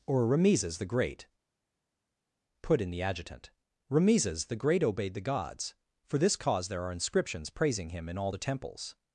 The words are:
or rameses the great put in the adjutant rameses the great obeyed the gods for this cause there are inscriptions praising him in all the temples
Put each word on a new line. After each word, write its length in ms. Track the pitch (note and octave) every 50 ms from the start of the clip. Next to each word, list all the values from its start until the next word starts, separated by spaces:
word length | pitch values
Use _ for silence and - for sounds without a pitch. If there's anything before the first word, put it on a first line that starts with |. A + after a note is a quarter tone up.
| _
or 180 | - C#3 B2+ A#2
rameses 540 | A2+ C3+ D#3+ F3+ G3+ G3 B2+ G2+ E2+ E2 -
the 60 | G#2
great 400 | F#2 A#2 B2 A2 C#2+ - - - _ _ _ _ _ _ _ _ _ _ _ _ _ _ _ _ _ _ _ _ _ _ _ _ _ _ _
put 220 | - - E3 A2+
in 80 | G2 F2+
the 100 | F2 F2
adjutant 480 | F2+ F#2+ F#2+ F2 E2 - - A#1+ - - _ _ _ _ _ _ _ _
rameses 560 | C3+ D3+ F3+ G#3 A#3 G3+ C3+ G2 D#2+ D#2 -
the 100 | - B2
great 280 | G#2+ B2+ D3 E3+ F#3+
obeyed 320 | D#3+ A#2+ G2 F2+ G2+ G2 F#2
the 60 | G#2
gods 520 | F#2+ B2 C#3 A#2+ E2+ B1+ - - - - - _ _ _ _ _ _
for 140 | _ - C#3
this 180 | D#3+ G3+ -
cause 320 | - - D3 A2 F#2 F2+ G2
there 140 | G2+ F2
are 100 | F2+ F#2
inscriptions 560 | F2+ F2+ - - - F#3+ F3 - - E2+ D2+ -
praising 400 | _ - D#3+ D3+ A#2 F#2+ E2+ D#2+
him 200 | F2+ F2 D#2+ E2
in 100 | F2 G2
all 120 | G2 G2
the 100 | G2 F#2+
temples 580 | - C3+ C3+ C3+ - - G1+ - - - - _ _ _